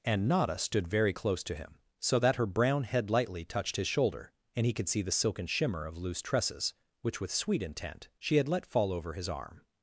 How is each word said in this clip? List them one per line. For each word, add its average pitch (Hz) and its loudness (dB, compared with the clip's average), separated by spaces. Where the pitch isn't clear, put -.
And 104 2
Nada 147 2
stood 95 0
very 107 4
close 92 -2
to - -4
him, - -12
so - 2
that 123 4
her 120 2
brown 120 2
head 107 0
lightly 104 0
touched - -4
his 98 -2
shoulder 95 0
and 117 2
he 120 4
could 104 -2
see 107 0
the 92 -2
silken 98 0
shimmer 90 -2
of 80 -8
loose 87 -4
tresses - -2
which - -4
with 92 -4
sweet 170 0
intent 78 -8
she - 2
had 135 4
let 180 -2
fall 104 2
over 85 -4
his 92 -6
arm. - -8